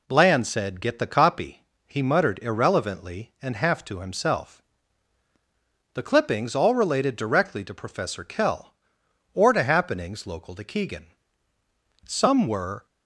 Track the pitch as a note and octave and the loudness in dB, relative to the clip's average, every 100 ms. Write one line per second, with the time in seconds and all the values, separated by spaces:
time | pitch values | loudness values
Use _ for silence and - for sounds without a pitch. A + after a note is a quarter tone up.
0 | _ C3+ F#3 C#3+ A2 A#2 G2 F#2 A#2 A#2 | _ 6 6 4 0 -4 -4 -4 -6 -4
1 | A2+ - D#3+ - D2+ - _ _ _ C#3+ | -2 4 4 2 -12 -14 _ _ _ -4
2 | C3 D#3+ D3 F#2+ A#2 A2 C#3+ F#3 G#2+ F#2+ | 0 2 2 -2 -6 2 2 2 -2 -8
3 | F#2 F2+ A#2 _ C3+ A2+ E3 D#3+ - G2 | -10 -12 -14 _ -10 -2 -2 -2 -6 -10
4 | F#2+ - E3 G2+ - - _ _ _ _ | -8 -6 -4 -4 -6 -20 _ _ _ _
5 | _ _ _ _ _ _ _ _ _ - | _ _ _ _ _ _ _ _ _ -10
6 | - C#4+ D4+ G#2+ A#2+ C#3 F#3 B3 G3 C3+ | 2 2 2 -4 -2 2 2 4 0 0
7 | C3+ A#2 A2 D#3 G3 G#2 G2 G2 G#2+ - | -2 -4 0 0 0 -6 -10 -12 -12 -8
8 | F2+ - - - G#3 E2+ - _ _ _ | -8 -8 -8 -2 -2 -2 -12 _ _ _
9 | _ _ _ - A3+ G#3+ C3 E3 F3 F2+ | _ _ _ 4 4 4 2 2 0 -6
10 | F2 G#2+ G#2 E2 - F#2 G#2 G#3 G3 D#2+ | -6 -10 -10 -10 -10 -16 -8 -6 -6 -8
11 | D#2+ _ _ _ _ _ _ _ _ _ | -14 _ _ _ _ _ _ _ _ _
12 | - - B3+ C4+ C3+ G2+ F2+ G2+ _ _ | -10 0 4 4 2 0 -2 -8 _ _